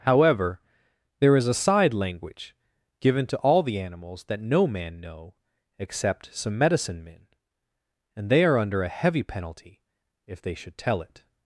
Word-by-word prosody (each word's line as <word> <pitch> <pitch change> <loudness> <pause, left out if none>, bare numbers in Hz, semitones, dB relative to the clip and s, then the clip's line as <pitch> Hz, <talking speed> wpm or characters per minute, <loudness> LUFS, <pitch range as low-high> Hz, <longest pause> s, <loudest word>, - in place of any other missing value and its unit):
However, 125 - +3 0.6
there 140 0 +7
is 130 -3 +2
a 125 - +2
side 195 - +3
language 95 -5 -8 0.4
given 130 0 +2
to - - -4
all 150 +7 +4
the 115 -7 -4
animals 90 -1 -13
that 105 -2 -6
no 150 - +2
man 85 - -8
know 85 +1 -17 0.4
except - - -5
some 105 -1 -6
medicine 140 - +1
men, 80 0 -23 0.9
and 105 -1 -9
they 165 - +6
are 160 -7 +4
under 100 -4 -1
a 90 - -5
heavy 165 - -1
penalty 85 -6 -13 0.5
if - - -15
they - - -7
should - - -16
tell - - -2
it. - - -21
110 Hz, 160 wpm, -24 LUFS, 90-140 Hz, 0.9 s, there